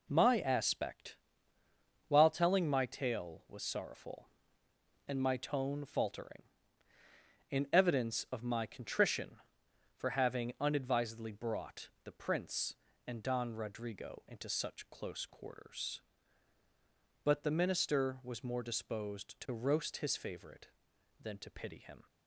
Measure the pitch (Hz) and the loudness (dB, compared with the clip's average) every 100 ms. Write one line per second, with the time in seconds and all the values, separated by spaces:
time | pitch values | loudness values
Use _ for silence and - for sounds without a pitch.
0 | - 147 226 247 139 123 - - - - | 2 6 6 6 2 2 2 0 -4 -6
1 | - - _ _ _ _ _ _ _ _ | -20 -20 _ _ _ _ _ _ _ _
2 | _ 147 160 - 175 190 165 135 127 - | _ 8 8 8 4 4 4 2 0 0
3 | 131 113 87 80 - 104 - - 92 - | 0 0 -4 -10 -12 -8 -4 -4 -6 -10
4 | - - - _ _ _ _ _ _ _ | -10 -10 -14 _ _ _ _ _ _ _
5 | - 135 131 127 - 139 135 143 143 - | -4 0 2 0 0 0 0 -2 -2 0
6 | 107 - - - - _ _ _ _ - | 0 -2 -12 -14 -18 _ _ _ _ -20
7 | - - - _ _ 135 139 175 185 139 | -20 -20 -20 _ _ -2 6 6 6 4
8 | 117 - - 117 120 117 113 - - - | 0 -2 -4 -4 -2 -2 -2 -8 -6 2
9 | 202 - - - - _ _ _ _ _ | 4 2 -6 -12 -20 _ _ _ _ _
10 | 131 135 127 123 120 - 147 151 127 120 | -2 2 2 2 -4 -2 0 0 2 2
11 | 117 113 113 104 117 104 80 - - _ | 2 -4 -8 -4 -2 -2 -4 -12 -16 _
12 | - - - 160 82 - - - _ _ | -16 -8 -2 -2 0 -4 -4 -6 _ _
13 | - 120 117 127 120 113 107 101 117 98 | -8 -4 0 0 0 -4 -6 -6 -8 -6
14 | 71 - - 117 104 - 98 - - - | -8 -10 -14 -12 -6 -4 -4 -8 -18 -8
15 | 98 87 - - 55 - - - - - | -6 -6 -10 -10 -12 -12 -14 -8 -8 -8
16 | _ _ _ _ _ _ _ _ _ _ | _ _ _ _ _ _ _ _ _ _
17 | _ _ - 147 151 160 180 185 - 196 | _ _ 0 2 0 0 2 0 0 2
18 | 131 131 123 120 123 123 120 113 - 110 | 0 -4 -8 -6 -4 -4 -2 -6 -4 -4
19 | 104 101 - - - 117 127 156 - - | -2 -6 -10 -10 -6 -2 2 2 0 -4
20 | 147 - 107 87 80 - - _ _ _ | -2 -2 -4 -8 -12 -18 -20 _ _ _
21 | _ _ 110 101 - - 104 87 - 71 | _ _ -8 -8 -10 -10 -10 -10 -14 -16
22 | - _ | -20 _